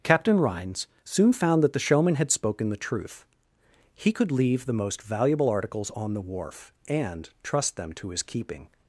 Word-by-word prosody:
Captain 165 +6 +5
Rhines 95 - -2 0.2
soon 210 +6 +5
found 165 -9 +3
that 145 - +4
the 140 - -1
showman 155 +5 +4
had 150 -1 0
spoken 110 -2 +1
the 105 - -4
truth. - - -7 0.7
He 210 - +1
could 225 - 0
leave 130 -1 +1
the 125 - -2
most 100 -3 -3
valuable 130 +7 +1
articles 105 0 -2
on 105 -1 -6
the 105 - -4
wharf, 95 -1 -10 0.2
and 115 - -4
trust 145 -1 0
them 80 - -9
to 100 +2 -11
his 85 -2 -2
keeping. 115 -2 -9
125 Hz, 180 wpm, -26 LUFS, 105-155 Hz, 0.7 s, Captain